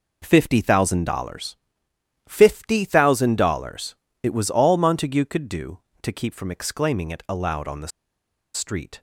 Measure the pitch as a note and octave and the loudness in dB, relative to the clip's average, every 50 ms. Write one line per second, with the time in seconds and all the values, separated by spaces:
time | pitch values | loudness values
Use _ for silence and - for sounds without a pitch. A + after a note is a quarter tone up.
0 | _ _ _ _ - - - D#3+ - - - A2+ - - G#2+ G2 F#2+ - F#2 F2 | _ _ _ _ 0 4 4 4 4 4 0 0 2 2 2 2 2 2 0 -2
1 | E2+ - C2+ B1+ B1+ - - - - - - _ _ _ _ _ _ _ _ _ | -2 -4 -6 -6 -8 -10 -14 -14 -16 -16 -18 _ _ _ _ _ _ _ _ _
2 | _ _ _ _ _ _ - - G#3 G#3 - - - - A3+ G#3+ G3 - - D#3+ | _ _ _ _ _ _ 6 6 6 6 6 0 -4 -2 -2 -2 0 2 2 4
3 | C#3+ C#3+ C#3 A2+ B2+ A#2+ A2+ G2+ G2 E2+ D2+ B1+ C2+ A#1+ - - - - _ _ | 4 4 4 2 2 0 2 4 2 2 2 -2 -6 -12 -12 -12 -14 -14 _ _
4 | _ _ _ _ - A#2+ - A2+ G2+ - - A2+ C3 D#3+ F3+ F3 E3+ E3 E3 - | _ _ _ _ -6 -4 -2 -2 -4 0 2 4 4 4 4 4 2 0 0 0
5 | - C#3 C3 C#3+ C#3 _ - E3 D3 G#2+ F#2 E2 C2+ C2+ E2 _ _ _ _ _ | -4 -2 -2 -2 -2 _ -4 -6 -6 -6 -10 -8 -8 -10 -14 _ _ _ _ _
6 | - - G2 - - A2+ - - G2 F#2 F2 _ - - - - D3+ D#3 C3+ F#2+ | -10 -10 -6 -4 -6 -6 -6 -6 -10 -10 -8 _ -10 -10 -6 -4 -4 -2 -2 -4
7 | E2 D#2+ E2+ - - - G2 F2+ F2+ E2+ D#2 D2+ D2 C#2 C#2+ D2 D2+ D2+ - _ | -4 -8 -10 -12 -8 -8 -6 -4 -4 -4 -4 -6 -8 -10 -10 -12 -12 -14 -16 _
8 | _ _ _ _ _ _ _ _ _ _ - - - - G#2+ E2+ C#2 - - - | _ _ _ _ _ _ _ _ _ _ -12 -12 -8 -6 -8 -8 -8 -10 -18 -20